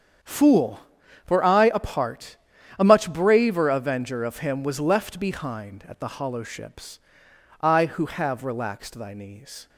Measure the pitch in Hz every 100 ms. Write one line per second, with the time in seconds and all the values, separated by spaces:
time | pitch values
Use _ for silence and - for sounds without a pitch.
0 | _ _ - - 294 220 110 107 - _
1 | _ - - 175 180 196 226 208 - -
2 | 117 - - - _ _ - - 196 214
3 | - 156 190 220 233 175 151 135 131 127
4 | 123 123 117 - 147 135 139 139 151 208
5 | - 180 196 - 139 113 101 98 - -
6 | 120 - 139 120 110 - 110 - - -
7 | _ _ _ _ _ _ 156 160 165 -
8 | 151 - 147 123 131 117 110 101 - 120
9 | 101 101 98 101 139 - -